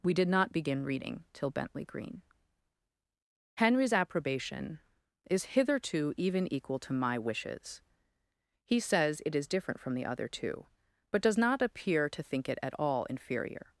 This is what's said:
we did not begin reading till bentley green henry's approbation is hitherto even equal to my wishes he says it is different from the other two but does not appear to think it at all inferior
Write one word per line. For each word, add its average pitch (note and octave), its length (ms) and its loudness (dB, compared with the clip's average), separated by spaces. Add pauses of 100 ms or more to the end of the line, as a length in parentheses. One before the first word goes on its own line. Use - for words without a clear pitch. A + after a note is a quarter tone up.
we F3+ 100 2
did F3+ 140 4
not F#3 240 4
begin C#3 320 -2
reading C3+ 500 -6
till C#3 180 -4
bentley - 340 -6
green - 380 -12 (1300)
henry's A#3+ 360 6
approbation C#3+ 840 -2 (500)
is F#3+ 160 2
hitherto A#3+ 720 0
even F#3 340 0
equal C3+ 280 -4
to - 140 -6
my B2 260 0
wishes - 600 -6 (840)
he A#3+ 140 2
says D#3 460 2
it D#3 100 -2
is C#3+ 120 2
different - 320 -2
from C3 140 -4
the B2+ 120 -4
other A#2 220 -4
two - 380 -6 (460)
but G#3 100 2
does G#3+ 160 4
not A#3+ 240 4
appear D#3+ 480 2
to - 140 -8
think C3+ 260 -4
it C3 140 -2
at C3+ 160 -4
all C#3 260 2
inferior - 600 -6 (140)